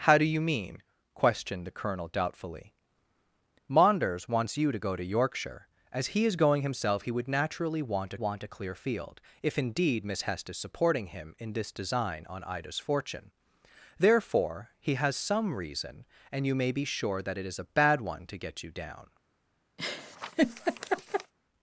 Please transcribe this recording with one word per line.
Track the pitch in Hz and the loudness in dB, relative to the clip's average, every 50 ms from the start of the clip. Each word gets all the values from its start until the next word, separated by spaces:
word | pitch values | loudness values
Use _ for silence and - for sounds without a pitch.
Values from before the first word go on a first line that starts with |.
| - | 8
"How | - 151 | 8 8
do | 151 151 | 8 6
you | 160 156 156 | 2 0 0
mean?" | 160 165 156 113 95 - - - - _ _ _ _ _ _ | 0 0 0 -2 -4 -8 -12 -16 -18 _ _ _ _ _ _
questioned | - - 120 110 - - - 101 90 87 | 4 4 4 4 4 -6 -6 -6 -6 -6
the | 90 | -8
Colonel | _ - - 107 98 90 85 | _ -4 -4 -4 -2 -4 -6
doubtfully. | 82 - 101 90 87 - - - 87 80 - - - _ _ _ _ _ _ _ _ _ _ _ _ _ _ _ _ _ _ _ | -4 0 0 0 0 -2 -6 -10 -10 -10 -10 -14 -18 _ _ _ _ _ _ _ _ _ _ _ _ _ _ _ _ _ _ _
"Maunders | - 135 151 175 202 208 175 123 95 90 90 - | 4 8 8 8 8 8 4 2 0 0 -4 -4
wants | - 117 113 113 110 - | 0 0 0 0 0 -2
you | 147 151 147 | 0 0 0
to | 117 101 | 0 0
go | 107 98 95 | -2 -2 -2
to | 90 90 | -2 -4
Yorkshire. | 92 98 113 127 131 - - - - 62 - - _ _ _ _ _ | 0 2 2 2 2 0 -6 -8 -8 -10 -12 -18 _ _ _ _ _
As | - 131 135 - - | -4 -4 -4 0 0
he | 208 226 | 2 2
is | 226 190 | 2 4
going | 160 160 147 147 147 139 | 4 4 4 6 4 2
himself | 139 131 - - 104 101 101 - | -2 -2 0 0 0 0 0 0
he | 123 | -2
would | 117 120 120 | -2 -2 -2
naturally | 131 135 139 151 156 - - 170 160 160 160 147 | 0 0 0 0 -2 -2 -4 -2 -2 -2 -2 -2
want | 117 104 95 98 95 98 | 0 -2 -2 -2 -4 -6
want | 98 113 104 104 101 - | -2 -2 -2 -2 -4 -8
a | 104 | -12
clear | - - 101 92 92 | -8 -6 -6 -6 -6
field, | - - 139 117 95 76 - - - _ - - _ | -4 -4 -2 -2 -2 -4 -8 -12 -20 _ -20 -16 _
if | - 151 - - | -4 0 0 0
indeed | 131 120 110 - 180 160 123 110 101 | -2 0 0 2 2 2 2 0 -2
Miss | 101 98 - | -4 -4 -2
Hest | - - 95 - - - | -2 -4 -4 -4 -6 -10
is | 90 | -8
supporting | - - 95 - - 165 170 156 127 101 90 | -8 -10 -10 -2 0 2 2 2 0 -4 -6
him | - 90 78 80 - _ | -10 -10 -12 -12 -12 _
in | 113 113 | -10 -6
this | 107 113 104 - | -4 -4 -6 -6
design | - - 98 - 123 123 113 95 82 78 - - | -6 -8 -4 -2 -2 0 0 -2 -4 -6 -10 -12
on | 90 95 - | -12 -12 -8
Ida's | 90 92 87 85 82 - - | -8 -8 -8 -8 -8 -10 -8
fortune. | - - 143 143 - - - - - - _ _ _ _ _ _ _ _ - - - - _ - | -4 -2 -2 -2 -2 -6 -12 -12 -14 -16 _ _ _ _ _ _ _ _ -20 -20 -20 -20 _ 4
Therefore | 165 208 233 233 - - - 107 87 80 82 87 113 - _ _ | 6 6 6 6 2 2 2 2 2 2 -4 -8 -12 -16 _ _
he | _ 151 139 | _ -2 0
has | 123 147 143 127 | 2 0 0 0
some | - - - 202 220 226 202 135 | -2 -2 0 0 0 0 0 -2
reason | 101 87 73 71 - - - - - - _ _ - - - | -2 -4 -6 -8 -8 -10 -10 -14 -16 -20 _ _ -20 -16 -8
and | - 135 139 | -4 -2 0
you | 135 135 | 2 2
may | 135 127 127 | 2 2 2
be | 127 139 143 | 0 0 -2
sure | - - - - 107 98 95 | -2 -4 -2 -2 -2 -2 -2
that | 95 95 92 | -2 -4 -4
it | 98 95 | -4 -4
is | 95 - - | -6 -6 -8
a | 90 _ _ | -10 _ _
bad | 147 147 147 151 139 | 6 6 6 6 4
one | 113 92 80 - 92 - | 2 -4 -6 -6 -8 -12
to | - 92 | -12 -8
get | - 82 - - | -10 -10 -8 -10
you | - 85 | -12 -10
down." | 80 87 82 73 - - - - _ _ _ _ _ _ _ _ _ _ _ _ _ - - - - - - - - - - - - - 311 233 - - - 339 - - - - 381 - - - - 392 - _ _ _ _ _ _ _ | -10 -10 -10 -10 -12 -14 -16 -20 _ _ _ _ _ _ _ _ _ _ _ _ _ -8 -8 -8 -8 -10 -14 -18 -14 -14 -14 -6 2 2 2 2 2 -4 -4 -4 -4 -4 -4 -4 -4 -4 -4 -6 -6 -6 -6 _ _ _ _ _ _ _